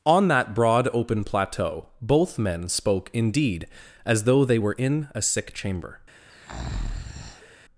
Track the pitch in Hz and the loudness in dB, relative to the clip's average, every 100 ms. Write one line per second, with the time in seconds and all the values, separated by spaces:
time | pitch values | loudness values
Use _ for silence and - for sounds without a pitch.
0 | - 175 196 135 113 107 117 117 127 120 | 4 4 4 2 0 2 4 4 2 -2
1 | 113 110 104 101 98 - 85 80 - - | -2 -2 0 0 -2 -2 -4 -4 -14 -14
2 | 113 147 180 - 101 85 90 - - 95 | 2 2 2 0 -2 -2 -4 -4 0 -2
3 | - 117 113 139 139 85 80 - - - | -2 -2 0 0 0 -2 -10 -16 -20 -12
4 | - 113 107 135 127 117 104 - 131 151 | 0 2 4 4 4 2 0 -2 -2 -2
5 | 147 117 - - - - 104 90 58 - | -4 -6 -2 -4 -6 -10 -6 -6 -8 -16
6 | - - - - - - - - - - | -20 -20 -20 -20 -16 -10 -8 -6 -6 -8
7 | - - - - - - - | -12 -14 -16 -20 -20 -20 -20